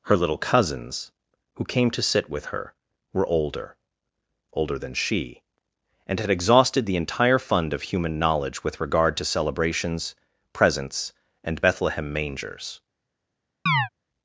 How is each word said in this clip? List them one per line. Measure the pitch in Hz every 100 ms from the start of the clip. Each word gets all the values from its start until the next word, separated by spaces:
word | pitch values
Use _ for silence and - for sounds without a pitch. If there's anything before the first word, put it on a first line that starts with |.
Her | - 101
little | 85 78
cousins, | - 131 90 67 58 - - _ _ _ _
who | -
came | 110 127 123
to | 117
sit | - 104 -
with | 73 -
her, | - 50 _ _ _ _
were | 95 95
older | 82 76 67 52 - _ _ _ _ _ _ _
older | - 78 67
than | 67
she, | 65 - 104 64 60 _ _ _ _ _ _ -
and | 98
had | 101
exhausted | 92 87 123 123 139
the | 101 90
entire | 80 - 123 131
fund | - 95 80
of | 73
human | - 95 85 78
knowledge | 82 78 69 -
with | 80 -
regard | 76 82 82
to | 80
celebrations, | 82 87 78 71 82 80 87 82 - - _ _ _
presents, | - 98 73 69 - - _ _ _
and | - 80
Bethlehem | 92 - 87 82 73
mangers. | 76 73 67 52 50 - - _ _ _ _ _ _ _ _ 1077 1017 855 _ _ _